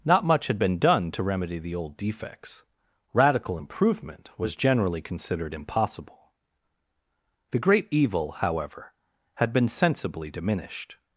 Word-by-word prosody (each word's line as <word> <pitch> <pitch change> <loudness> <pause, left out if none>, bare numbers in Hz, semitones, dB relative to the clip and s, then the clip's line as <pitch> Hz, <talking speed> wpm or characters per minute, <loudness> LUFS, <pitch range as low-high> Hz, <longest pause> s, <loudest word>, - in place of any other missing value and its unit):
Not 175 +3 +5
much 160 -2 +3
had 105 - -1
been 90 -4 +1
done 85 -1 +4
to - - -4
remedy 90 -3 -3
the 85 +1 -7
old 80 -4 -7
defects; 105 +2 -8 0.5
radical 125 - +4
improvement 195 - -2
was 110 - -3
generally 105 - +2
considered 85 -2 -5
impossible. 75 -2 -4 1.2
The - - 0
great 200 0 +4
evil, 145 - +1
however, - - -4 0.4
had 115 -1 +1
been 125 -2 +3
sensibly 115 - 0
diminished. 90 -1 -5
100 Hz, 130 wpm, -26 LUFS, 85-140 Hz, 1.2 s, Not